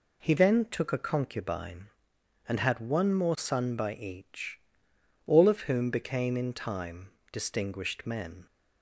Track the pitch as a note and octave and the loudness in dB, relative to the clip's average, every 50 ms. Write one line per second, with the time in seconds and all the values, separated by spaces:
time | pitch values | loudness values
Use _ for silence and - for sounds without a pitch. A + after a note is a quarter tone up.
0 | _ _ _ _ - - D#3 C#3+ F#3 G3 A3 A#3 A3+ - - - D#3+ - - B2+ | _ _ _ _ 0 0 6 6 6 6 6 4 2 0 -2 -4 -2 -2 -2 -4
1 | - - - D3 C3+ - - G#2+ F#2 - E2+ E2 E2+ F2 E2+ F2 G2 G#2 _ _ | -2 -2 0 0 -2 -2 -4 -6 -4 -4 -6 -4 -6 -10 -12 -14 -16 -18 _ _
2 | _ _ _ _ _ _ _ _ _ - A#2+ A2 A#2 C3 A#2+ - A2+ A#2 C#3 E3+ | _ _ _ _ _ _ _ _ _ -4 -2 0 0 0 0 -2 -2 -2 0 2
3 | F#3+ G3+ F#3+ F#3+ F3+ E3+ D#3+ - - - C#3 B2+ B2 B2 A#2+ A2+ A2 G#2 A2 - | 2 2 2 2 2 0 0 -2 -2 -2 0 0 0 -2 -2 -2 -4 -4 -4 -6
4 | A2+ G2 F#2 F#2 - _ - - - - - _ _ _ _ _ _ _ _ _ | -8 -10 -10 -10 -14 _ -12 -12 -10 -10 -12 _ _ _ _ _ _ _ _ _
5 | _ _ _ _ _ - D3+ D#3 F3+ G#3 G#3 - - - C3 B2 B2 B2 A#2 A#2 | _ _ _ _ _ 6 8 8 8 8 6 2 -2 -2 0 0 0 0 -2 -4
6 | - - C3 B2+ B2+ B2 B2 B2 B2+ B2 A#2+ - - A#2 G2+ F#2 F2 E2+ E2+ F2 | -4 -4 -4 -2 0 0 0 -2 -2 -4 -6 -6 -6 -6 -4 -4 -6 -6 -10 -12
7 | F#2+ - _ _ _ _ - A2 - - - A#2 G2 G2 F#2 F#2+ F#2 - - - | -16 -18 _ _ _ _ -6 -4 -4 -2 -2 -2 -2 -2 -4 -6 -6 -6 -6 -6
8 | - A#2 A#2 A2+ F#2 E2 E2+ F2+ F2 _ _ _ _ _ _ _ | -6 -6 -4 -4 -6 -8 -10 -16 -20 _ _ _ _ _ _ _